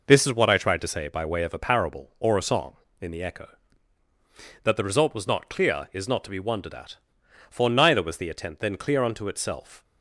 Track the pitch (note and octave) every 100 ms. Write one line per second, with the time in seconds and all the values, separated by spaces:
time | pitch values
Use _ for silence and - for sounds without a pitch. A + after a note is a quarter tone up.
0 | - C#3 C#3+ A2+ G#2+ G2 G#2 E2+ F2 -
1 | D2 E2 D#2+ E2+ E2+ E2 - A#2+ E2+ C#2+
2 | C#2 _ A2+ G2+ - A2 C2+ - _ _
3 | F2+ E2 F2+ - - _ _ _ _ _
4 | _ _ _ - - - A2 A2 G2 G#2
5 | D3+ A2 G2+ G#2 - - F3+ D#2 C#2+ F#2+
6 | G2+ A#2+ - F#2+ G2+ A2+ E2+ - - -
7 | _ _ _ - - - A#2+ B2 E3 B2
8 | E2 - E2+ - F2 D#2+ G#2+ F#2+ - C#3+
9 | A#2+ A2 G2+ - - D2 - - _ _